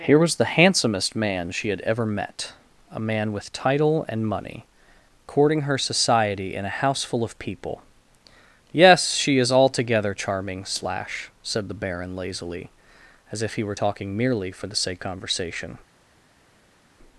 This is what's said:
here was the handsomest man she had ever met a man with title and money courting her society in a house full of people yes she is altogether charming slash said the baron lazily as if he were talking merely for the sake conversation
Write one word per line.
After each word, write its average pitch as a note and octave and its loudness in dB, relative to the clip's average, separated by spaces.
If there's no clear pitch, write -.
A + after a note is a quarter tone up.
here C#3 8
was E3 4
the A2+ 2
handsomest D3 4
man F#2+ -2
she - -6
had F#2+ -4
ever A2+ 0
met - -6
a B2 -6
man A2 -2
with G2+ -8
title D3+ 2
and A2 -2
money - -6
courting D3+ 2
her C#3 0
society G#2+ 0
in G2 -4
a G2 -6
house C3+ 0
full A#2+ -2
of - -6
people - -10
yes F3 8
she C#3+ 2
is B2+ 4
altogether A#2+ 4
charming F#2+ -4
slash - -6
said G#2 -4
the F#2+ -10
baron F2+ -6
lazily F2+ -8
as A2 -4
if G#2+ -4
he A#2 -2
were G2+ -2
talking G2+ -4
merely A2 -2
for F#2+ -10
the G#2+ -8
sake - -4
conversation F#2 -8